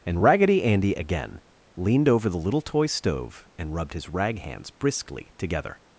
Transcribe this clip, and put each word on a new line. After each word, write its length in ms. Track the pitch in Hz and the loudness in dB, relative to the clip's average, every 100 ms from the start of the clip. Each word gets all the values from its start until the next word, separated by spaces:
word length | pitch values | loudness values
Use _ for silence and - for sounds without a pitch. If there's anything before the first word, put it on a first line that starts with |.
And 180 | - 85 | -2 4
Raggedy 420 | 110 202 98 196 | 4 6 4 4
Andy 300 | 113 101 98 | 4 4 2
again 480 | - 80 85 55 50 _ _ _ - | 0 -2 -4 -4 -12 _ _ _ -4
leaned 320 | 92 131 147 | 2 4 4
over 220 | 117 107 | 4 2
the 80 | 87 | -2
little 240 | 85 143 | -2 -2
toy 240 | - 151 151 | -2 -2 -2
stove 640 | - 98 69 58 - - - | -2 -2 -2 -6 -14 -20 -10
and 160 | 80 | -6
rubbed 200 | 80 78 | -4 -6
his 160 | 87 - | -8 -6
rag 300 | 85 104 107 | -4 -2 -4
hands 300 | 90 57 - | -10 -14 -16
briskly 640 | _ 139 - - 67 - - | _ -2 -2 -10 -12 -14 -8
together. 420 | 90 80 - - _ | -4 -4 -4 -14 _